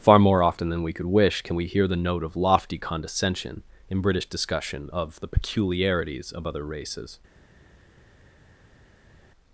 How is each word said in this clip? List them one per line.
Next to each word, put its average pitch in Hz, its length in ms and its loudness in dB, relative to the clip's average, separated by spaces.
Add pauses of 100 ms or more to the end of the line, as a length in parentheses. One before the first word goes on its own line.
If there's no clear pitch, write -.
Far 104 160 10
more 98 240 6
often 85 280 0
than 85 120 -2
we 82 120 -4
could 85 120 -8
wish 92 380 2
can - 120 -4
we 85 120 -2
hear 98 200 2
the 90 80 0
note 87 280 -2
of 80 120 -8
lofty 92 440 2
condescension - 800 -6 (260)
in 95 140 -2
British 92 240 0
discussion 73 640 -6
of 80 300 -6
the - 60 -10
peculiarities 90 1040 -2
of 85 140 -12
other 76 180 -8
races. 73 540 -12 (2250)